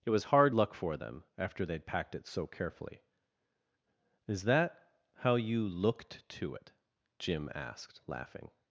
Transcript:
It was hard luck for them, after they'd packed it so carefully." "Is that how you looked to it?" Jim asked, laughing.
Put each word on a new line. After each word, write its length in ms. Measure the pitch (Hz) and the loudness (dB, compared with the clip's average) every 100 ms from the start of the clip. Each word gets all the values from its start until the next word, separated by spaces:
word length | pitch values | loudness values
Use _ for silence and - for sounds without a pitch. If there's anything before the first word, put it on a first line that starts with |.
It 60 | - | 2
was 160 | 107 | 2
hard 300 | - 143 143 | 6 6 8
luck 200 | 113 104 | 6 2
for 220 | - 87 76 | 0 -4 -4
them, 260 | 57 65 _ - | -8 -12 _ -6
after 280 | 92 - 87 | -6 -4 -4
they'd 200 | 80 - | -4 -4
packed 300 | 90 76 76 | -6 -4 -10
it 100 | - | -8
so 220 | - 80 | -6 -6
carefully." 540 | - 85 - - - _ _ _ _ _ _ _ _ _ _ _ _ - | -6 -8 -6 -14 -14 _ _ _ _ _ _ _ _ _ _ _ _ -6
"Is 160 | 101 | -2
that 480 | 101 143 170 - _ _ _ - | 2 4 2 -4 _ _ _ -2
how 180 | 127 123 | 2 2
you 320 | 110 117 104 | 2 0 0
looked 600 | 87 104 113 - - _ | 2 2 2 -12 -20 _
to 260 | - 85 | -8 -8
it?" 180 | - - _ _ _ _ _ | -8 -16 _ _ _ _ _
Jim 300 | - 80 73 | -2 -2 -2
asked, 460 | - 62 - - - - | -8 -10 -12 -18 -18 -10
laughing. 440 | 64 - - - _ _ | -10 -10 -16 -18 _ _